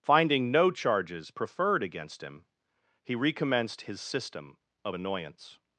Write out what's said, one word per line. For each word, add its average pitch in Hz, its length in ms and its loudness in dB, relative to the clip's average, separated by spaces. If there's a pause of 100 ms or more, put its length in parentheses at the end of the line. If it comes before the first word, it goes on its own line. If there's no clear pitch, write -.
Finding 147 480 4
no 170 220 6
charges 87 580 0
preferred 175 560 -2
against 80 400 -10
him, 73 220 -14 (580)
he 123 140 -4
recommenced 131 640 0
his 101 180 -10
system 80 580 -8 (280)
of 95 100 -4
annoyance. 90 640 -6 (220)